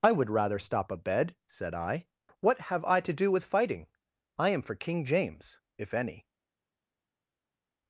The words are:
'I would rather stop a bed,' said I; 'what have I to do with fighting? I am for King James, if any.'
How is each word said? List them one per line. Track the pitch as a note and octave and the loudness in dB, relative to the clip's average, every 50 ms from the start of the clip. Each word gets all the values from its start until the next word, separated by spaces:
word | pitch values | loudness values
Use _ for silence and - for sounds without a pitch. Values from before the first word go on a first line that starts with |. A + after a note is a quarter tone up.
| - | 6
'I | A3 A#3 | 6 6
would | D#3 B2+ G#2 | 6 2 2
rather | G#2+ A2 G#2 G2+ G2+ | 2 2 2 2 0
stop | G2 - - - G#2 F#2 - | -2 -4 -2 -2 -2 -2 -2
a | G2 | -6
bed,' | E2+ - F#2+ F#2+ A2+ D#3+ F3 - _ _ | -4 -2 0 2 2 0 0 -4 _ _
said | _ - - F#2+ E2+ E2+ | _ -10 -8 -6 -6 -4
I; | E2+ E2+ F2+ A#2+ E3+ - _ _ _ _ _ - _ | -4 -4 -4 -4 -4 -6 _ _ _ _ _ -14 _
'what | - G#3 B3+ - D#3+ - F#3 | 2 2 2 2 -2 -4 -4
have | E3+ E3 | -2 2
I | - F3+ F#3 | 2 2 2
to | F3 - E3 | 2 -2 -2
do | C#3 F#3+ G3+ | 0 2 2
with | F#3 F#3 - | 2 2 0
fighting? | - - G3+ A#3+ G3+ A2+ E2+ D#2+ _ _ _ _ _ _ _ _ _ _ - | 0 0 0 0 0 -4 -8 -8 _ _ _ _ _ _ _ _ _ _ 0
I | D#3 G3 | 0 2
am | G3+ D3 | 2 0
for | - - G#2 | -2 -6 -8
King | - - E3 E3+ E3+ D3 | -6 -4 -4 -2 -2 0
James, | B2 D3 F#3 E3+ F#2 D2+ D#2 - - - - _ _ _ - | 0 0 0 0 -2 -8 -12 -16 -18 -18 -20 _ _ _ -12
if | G#2 - - | -8 -4 -4
any.' | A#2 B2 G#2+ D2+ - _ _ _ _ _ _ _ _ _ _ _ _ _ _ _ _ _ _ _ _ _ _ _ _ _ _ _ _ _ _ _ _ _ | -4 -4 -4 -8 -12 _ _ _ _ _ _ _ _ _ _ _ _ _ _ _ _ _ _ _ _ _ _ _ _ _ _ _ _ _ _ _ _ _